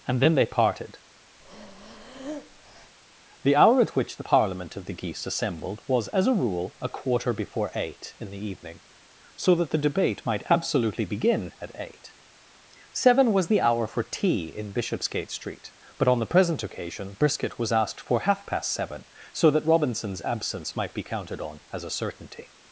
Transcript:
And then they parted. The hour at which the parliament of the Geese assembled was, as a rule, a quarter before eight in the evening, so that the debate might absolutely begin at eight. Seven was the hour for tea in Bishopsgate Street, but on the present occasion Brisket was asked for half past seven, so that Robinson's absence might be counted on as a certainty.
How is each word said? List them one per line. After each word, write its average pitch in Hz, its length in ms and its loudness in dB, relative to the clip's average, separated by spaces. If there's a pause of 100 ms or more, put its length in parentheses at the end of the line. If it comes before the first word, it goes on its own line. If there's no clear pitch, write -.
And 127 140 2
then 156 140 6
they 131 100 6
parted. - 540 0 (2500)
The 139 140 4
hour 226 240 8
at 180 140 2
which - 220 0
the 127 60 -10
parliament 95 560 2
of 95 80 -8
the 90 80 -6
Geese 85 340 -6
assembled 92 600 -4
was, 123 220 0
as 190 180 2
a 254 80 2
rule, 92 460 0
a 139 80 -4
quarter 123 440 0
before 104 420 -4
eight 82 460 -6
in 101 100 -8
the 101 140 -8
evening, 92 360 -8 (540)
so 180 220 2
that 165 140 -2
the 160 80 0
debate 143 460 0
might 110 240 -2
absolutely 117 560 2
begin 107 460 0 (100)
at - 140 -10
eight. - 380 -12 (800)
Seven 247 400 6
was 185 160 4
the 208 120 4
hour 117 260 2
for - 160 -2
tea 101 520 0
in 104 160 -6
Bishopsgate - 600 -4
Street, - 420 -10 (260)
but 131 100 4
on 123 100 4
the 113 80 0
present 170 360 2
occasion 95 520 -8
Brisket - 440 0
was 117 140 0
asked 110 280 0
for 120 200 0
half - 260 0
past - 260 -4
seven, - 320 -6 (280)
so 160 180 6
that 147 160 0
Robinson's 127 560 0
absence 104 540 -6
might 101 180 -4
be 101 80 -4
counted 98 380 -6
on 78 200 -8 (120)
as 85 120 -6
a 82 60 -8
certainty. - 640 -8 (180)